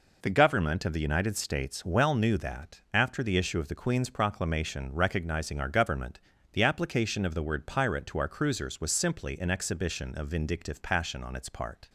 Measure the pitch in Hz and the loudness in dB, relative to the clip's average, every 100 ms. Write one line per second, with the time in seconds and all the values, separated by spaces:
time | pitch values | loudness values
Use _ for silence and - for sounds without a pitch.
0 | _ _ 101 98 151 127 78 80 - 78 | _ _ 0 6 6 6 2 2 0 0
1 | 76 78 104 101 - 73 67 - - 110 | 2 2 2 -4 -2 -2 -2 -6 0 2
2 | 147 131 113 101 - 60 - - _ 104 | 4 4 4 2 -2 -8 -14 -20 _ 2
3 | 127 - 113 92 95 90 78 87 123 123 | 2 0 2 2 2 -2 -2 -4 0 0
4 | 127 - 104 - 85 80 76 71 67 73 | 0 0 0 0 0 0 -2 -6 -6 0
5 | 92 101 85 78 78 73 69 95 117 69 | 2 0 -2 -4 -4 -4 0 2 2 0
6 | 62 - _ _ _ 104 117 156 170 127 | -4 -12 _ _ _ 2 2 2 0 0
7 | 110 113 95 82 78 76 - 135 131 71 | 0 0 0 0 -2 -2 -2 -2 0 -2
8 | - 76 71 - 147 123 65 - 80 - | -4 -2 -2 0 -2 -2 -6 -6 -2 0
9 | 175 170 71 67 90 92 - 87 87 - | 0 -2 -6 -2 0 0 -2 -2 -2 -4
10 | 65 - 73 82 78 - - 73 - 90 | -6 -6 -2 -2 0 -2 -4 -10 0 0
11 | 82 67 62 65 - - 58 57 - | 0 -8 -8 -8 -10 -8 -8 -8 -20